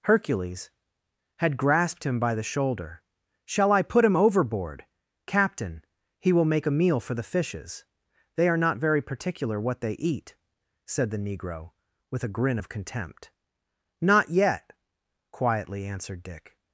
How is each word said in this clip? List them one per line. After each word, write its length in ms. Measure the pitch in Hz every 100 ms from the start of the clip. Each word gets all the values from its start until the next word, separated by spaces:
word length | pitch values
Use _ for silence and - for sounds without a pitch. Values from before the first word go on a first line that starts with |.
Hercules 640 | - 214 - 107 90 90 - _ _ _ _ _ _ _
had 200 | 165 131
grasped 480 | 139 156 175 -
him 140 | 143 123
by 140 | 120
the 100 | 110
shoulder. 600 | 110 143 135 117 80 80 _ _ _ _
"Shall 260 | - - 202
I 120 | 202
put 220 | - 240
him 100 | 220
overboard, 680 | 175 214 190 123 107 82 69 - _ _ _ -
captain? 580 | 202 196 - 95 82 _ _ _ _
he 160 | 185
will 120 | 175
make 200 | 160 156
a 60 | 151
meal 280 | 143 180 135
for 140 | -
the 160 | 117 -
fishes; 560 | 180 - 80 62 - _ _ _ _ _
they 140 | - 175
are 80 | 165
not 220 | 165 113
very 240 | 156 151
particular 580 | - 135 180 - 123 104
what 200 | 117 123
they 120 | 113
eat," 420 | - 165 120 - _ _ _ _ _ -
said 240 | - 117
the 100 | 104
negro, 520 | 101 98 90 80 80 _ _ _ _
with 140 | 131
a 100 | 113
grin 240 | 98 131 117
of 140 | -
contempt. 600 | 107 95 123 82 - - _ _ _ _ _ _ _
"Not 300 | 175 208 -
yet," 420 | 170 196 101 _ - _ _ _ _ _
quietly 540 | - 123 110 92 101 98
answered 380 | 98 - 92
Dick. 340 | 90 80 - _ _